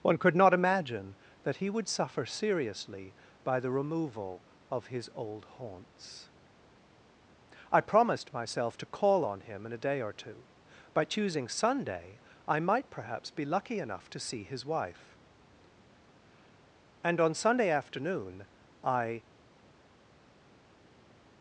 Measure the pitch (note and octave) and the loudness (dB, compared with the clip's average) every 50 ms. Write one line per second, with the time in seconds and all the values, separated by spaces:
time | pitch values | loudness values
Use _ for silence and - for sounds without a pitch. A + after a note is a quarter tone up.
0 | - F3+ E3+ D3+ - F3+ D3+ F3 G3 F#3+ F3+ F3+ F3+ F#3 F#3+ G3 E3 B2 A#2+ G2+ | 6 4 4 6 6 4 8 8 8 8 8 6 4 4 4 2 0 -2 -6 -6
1 | G2 G2 G#2 - - - - - - D3 C3+ - F#3+ G3+ G3+ A3+ G3 - - - | -6 -10 -14 -18 -20 -20 -20 -6 -4 -4 -2 -2 -4 -2 -2 -2 -4 -4 -2 -2
2 | E3 C#3 - D#3 B2+ - - - G#3+ G#3+ G3 E3+ C3 G#2+ G2 - - - G#2 G2 | -2 -2 -2 -6 -4 -4 -4 -4 -2 0 0 0 -2 -2 -4 -8 -10 -10 -12 -12
3 | F#2+ F#2+ - - - - - - - C#3 B2+ B2+ B2 B2+ B2+ C#3 C#3 D3 E3 E3 | -14 -14 -18 -20 -20 -20 -20 -6 -2 0 0 0 0 0 0 0 0 0 -2 -2
4 | D#3+ C#3+ A2 A2+ G2+ F#2+ F#2 F2 - - - - - - C3+ B2 - - B2+ B2 | -2 -2 -4 -6 -8 -8 -8 -12 -16 -20 -20 -20 -10 -6 -6 -6 -6 -6 -8 -8
5 | A2+ - - C3+ A#2+ G#2+ G#2+ G#2+ - - - - C3 A2 F#2 F2 A2 - - - | -8 -8 -10 -10 -8 -8 -8 -12 -14 -18 -16 -14 -12 -12 -12 -14 -16 -20 -20 -20
6 | - - - - - - - - - - - - - - - - - - - - | -20 -18 -18 -20 -20 -20 -20 -20 -20 -20 -20 -20 -20 -20 -20 -20 -20 -20 -20 -20
7 | - - - - - - - - - - - - - - - E3 - - - G#3+ | -20 -20 -20 -20 -20 -20 -20 -20 -20 -20 -20 -20 -4 2 2 2 2 6 6 6
8 | A#3+ A3 D3+ - - - - A#2+ A#2 - - C#3 A#2+ A#2 - - D3 - - - | 6 6 2 -2 -4 -8 -8 -8 -6 -4 -2 -2 -2 -2 -4 -6 -12 -12 -4 2
9 | - G3+ G3 F#3 C#3+ G#2 G2+ G2 F#2 A#2 G#2 F#2+ G#2 A2+ A#2+ A#2 - C#3 C#3+ C#3 | 4 4 4 4 2 -2 -4 -8 -10 -12 -12 -12 -10 -10 -10 -4 -2 -2 -2 -2
10 | A#2 G#2 G#2 - - A#2+ G2+ A2+ B2+ - - - _ - - - - - - E3 | -4 -6 -8 -10 -14 -14 -16 -16 -20 -20 -20 -20 _ -20 -20 -20 -20 0 0 0
11 | D#3 - - G#3+ G#3 G3 D#3+ D3+ B2+ A2 - - - A3+ C4+ C#4 F3+ A2+ F#2+ F2 | 2 2 0 0 0 0 0 -2 -4 -4 -2 2 2 2 2 2 -2 -4 -6 -8
12 | E2+ F#2 G2+ - - - - - - - D#3 D#3 E3 F3+ G#3 B3+ C#4+ - - - | -10 -14 -20 -20 -20 -20 -20 -12 -2 0 0 2 4 2 2 2 0 -4 -12 -10
13 | A#2 A2 A#2 A2 - - - - D3 C#3+ E3 G3+ - - A#3+ G3+ D3+ A2+ G2 F2 | -8 -6 -8 -8 -8 -8 -6 -6 -2 0 -2 -2 -2 -4 -6 -6 -4 -6 -6 -8
14 | - - - C#3+ - - - A2+ G2+ - C3+ A#2+ A2+ C#3 D#3+ D3+ A2 F2+ - - | -10 -12 -12 -10 -8 -8 -8 -8 -8 -8 -10 -10 -6 -4 -2 -2 -2 -4 -8 -14
15 | - - - - - - - - - - - - - - - - - - - - | -20 -20 -20 -20 -20 -20 -20 -20 -20 -20 -20 -20 -20 -20 -20 -20 -20 -20 -20 -20
16 | - - - - - - - - - - - - - - - - - - - - | -20 -20 -20 -20 -20 -20 -20 -20 -20 -20 -20 -20 -20 -20 -20 -20 -20 -20 -18 -2
17 | - E3+ F3 E3+ E3 E3 D#3+ - - A3 A#3+ B3 A3 F3+ D#3 C#3+ - - - C3+ | 0 2 4 6 4 4 4 4 2 4 4 4 4 4 4 2 0 -2 -8 -4
18 | B2+ E3+ G3 D3 G2+ F#2 F2+ F#2+ G2 - - - - - - - - C3+ B2+ B2 | -4 -2 -2 -4 -6 -8 -10 -14 -16 -18 -20 -20 -20 -20 -20 -4 -2 0 2 2
19 | A#2 A2+ A#2 A2+ - - - - - - - - - - - - - - - - | 0 0 -4 -8 -10 -16 -20 -20 -20 -20 -20 -20 -20 -20 -20 -20 -20 -20 -20 -20
20 | - - - - - - - - - - - - - - - - - - - - | -20 -20 -20 -20 -20 -20 -20 -20 -20 -20 -20 -20 -20 -20 -20 -20 -20 -20 -20 -20
21 | - - - - - - - - | -20 -20 -20 -20 -20 -20 -20 -20